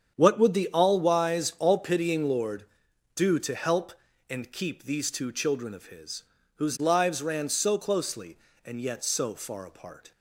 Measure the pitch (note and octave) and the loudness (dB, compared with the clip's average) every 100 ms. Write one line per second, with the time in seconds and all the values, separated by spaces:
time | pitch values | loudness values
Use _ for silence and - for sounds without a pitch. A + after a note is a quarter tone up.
0 | _ - E3+ G#3+ A3+ F#3 E3+ E3 F#3 G3 | _ 6 6 8 4 4 0 4 4 6
1 | E3 E3+ E3 E3+ - - D#3+ G3 G3 F3 | 4 2 2 0 -4 0 2 2 2 -2
2 | E3+ D#3+ D3 B2+ A2 G#2 G2+ _ _ _ | 0 0 0 0 -2 -6 -12 _ _ _
3 | _ - F#3+ D#3+ - B2 D#3+ F3 F3 - | _ 0 2 2 -2 -4 0 0 -2 -20
4 | _ _ _ B2+ A#2 - F3+ - B2 D3 | _ _ _ -10 -10 -6 -6 -6 -8 -6
5 | C3+ - B2+ - D3+ C3+ A#2 F#2+ - E2+ | -4 -6 -6 -2 -2 -2 -6 -12 -16 -20
6 | D#2+ - _ _ _ _ D3+ C#3+ D#3 F3 | -14 -14 _ _ _ _ -4 0 2 2
7 | F3+ D3 D3+ D#3 D3 - G#3 G#3 G#3 G3 | 2 -2 -4 -4 -4 -2 0 -2 0 -2
8 | D3+ A2+ A2+ - _ _ - A#2+ B2+ A#2 | -2 -10 -14 -20 _ _ -12 -8 -6 -6
9 | - - B2 G2+ - G2+ F#2 - F2+ D2+ | -4 -2 -2 -6 -10 -10 -12 -16 -18 -18
10 | - _ | -20 _